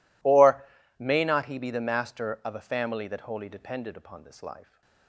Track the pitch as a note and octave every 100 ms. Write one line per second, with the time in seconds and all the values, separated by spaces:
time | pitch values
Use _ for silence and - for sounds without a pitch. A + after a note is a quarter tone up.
0 | _ _ C#3 C#3 C#3 C3 - - _ _
1 | B2 D3+ D#3+ D3+ C3 C3 B2 A#2+ A#2 A#2
2 | A#2+ - G2 - A2+ G#2+ - B2 A#2 A2+
3 | G#2 G2 - A2 G2+ G2 - B2+ A2+ F#2+
4 | - D#2+ C#2+ - E2 - - _ _ _